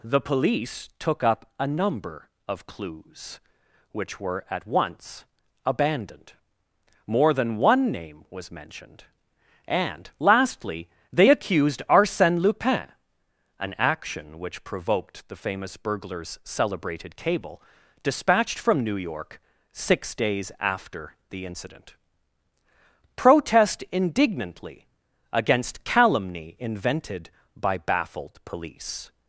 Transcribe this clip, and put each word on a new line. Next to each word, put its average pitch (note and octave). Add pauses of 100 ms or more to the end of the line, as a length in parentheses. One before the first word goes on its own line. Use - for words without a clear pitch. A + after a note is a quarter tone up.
The B2+
police C3+
took -
up A2+
a C#3+
number C#3+ (180)
of G2
clues, D#2+ (520)
which -
were F#2+
at F2+
once - (380)
abandoned; C#3 (720)
more C3+
than A#2
one A#3
name D#2+
was F#2
mentioned; - (640)
and, D3
lastly, D#3 (240)
they F3+
accused D3+
Arsène F3
Lupin, F#3+ (680)
an G2
action E2
which F2
provoked F#2+
the -
famous G2
burglar's F#2
celebrated F#2
cable, B2+ (400)
dispatched F#3+
from F3
New G#2+
York D#2+ (280)
six -
days G2+ (100)
after F#2 (120)
the F#2
incident: - (1200)
"Protest B3
indignantly D#3+ (440)
against A#2+
calumny F#2+
invented A2+ (260)
by F#2+
baffled E2
police. - (180)